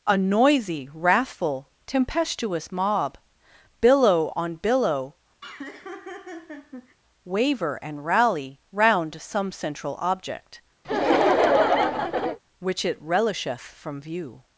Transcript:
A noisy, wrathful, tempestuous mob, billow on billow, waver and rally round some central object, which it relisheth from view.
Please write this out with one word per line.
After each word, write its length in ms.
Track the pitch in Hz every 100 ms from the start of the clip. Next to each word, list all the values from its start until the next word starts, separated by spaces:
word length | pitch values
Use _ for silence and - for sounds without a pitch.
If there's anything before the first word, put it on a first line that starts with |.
| -
A 100 | 196
noisy, 720 | 190 208 269 285 196 160 131
wrathful, 760 | 156 175 202 262 - 165 135 139 _
tempestuous 840 | - 269 254 330 320 - 220 170 -
mob, 480 | 185 196 208 143 - _ _ _ - _ _
billow 520 | 233 277 240 170 156
on 200 | - 170
billow, 580 | 165 202 262 208 139 135 _ _ _ - - 285 - 381 381 - 381 370 339 330 294 - 254 _ _ _ _
waver 520 | 180 190 269 262 160 131
and 280 | 151 147
rally 540 | 147 196 240 165 135 139 _
round 500 | 196 220 196 156 156
some 300 | - 208 196
central 440 | - 160 151 151 -
object, 600 | 175 185 - - _ - _ _ - - - - - - - - - 285 359 - - - - - _ _
which 260 | 185 180 185
it 100 | -
relisheth 580 | 151 175 226 180 147 123
from 400 | - - 165 143
view. 440 | 147 170 147 127 _